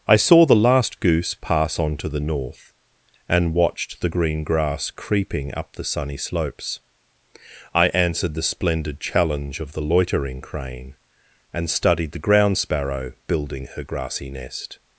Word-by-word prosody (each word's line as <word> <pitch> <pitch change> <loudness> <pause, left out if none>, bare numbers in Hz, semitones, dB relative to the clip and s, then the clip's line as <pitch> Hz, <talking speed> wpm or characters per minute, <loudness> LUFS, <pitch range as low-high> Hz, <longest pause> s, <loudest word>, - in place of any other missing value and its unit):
I - - +9
saw 165 +10 +8
the 140 - +7
last 125 +3 +4
goose 85 -4 +2
pass 80 0 -1
on 75 -2 -1
to 80 - -5
the 75 0 -3
north, 75 -4 -5 0.6
and 85 -2 +2
watched 85 -1 0
the 85 - 0
green 80 -2 -1
grass 75 -2 -1
creeping 95 -9 -3
up - - -8
the - - -8
sunny 70 -1 -3
slopes. - - -4 0.9
I - - +6
answered 85 -2 +1
the 80 - -4
splendid 80 -6 -1
challenge 75 -4 -1
of 75 -2 -8
the 75 - -5
loitering 75 -5 0
crane, 65 -2 -10 0.6
and 85 -1 -3
studied 85 -3 +2
the 85 - -7
ground 105 -2 +4
sparrow 70 -4 -2
building 70 -3 -3
her - - -7
grassy 65 +1 -6
nest. 65 -2 -9
80 Hz, 150 wpm, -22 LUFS, 70-85 Hz, 0.9 s, I